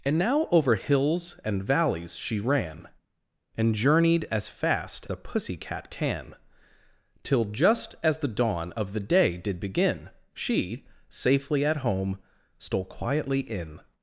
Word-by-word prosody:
And 140 +3 +2
now 270 - +2
over 145 -9 +5
hills 150 - 0
and 100 -3 -1
valleys 100 - +1
she 105 +5 -3
ran, 100 - -1 0.7
And 115 0 +2
journeyed 165 +8 +4
as 110 -2 +1
fast - - -2
a - - -2
Pussy - - -4
cat - - -8
can; - - -4 0.9
Till 120 -4 +2
just 140 - +2
as 160 -1 +3
the 145 -2 -1
dawn 100 -7 -1
of 105 -4 -4
the 110 - -1
day 100 - +3
did 90 -1 -4
begin 95 0 0 0.2
She, - - -2 0.2
safely 140 +2 +2
at 155 0 +2
home, 95 -6 -2 0.4
stole 95 -1 -2
quietly 135 +4 -1
in. 85 - -7
125 Hz, 140 wpm, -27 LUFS, 100-150 Hz, 0.9 s, over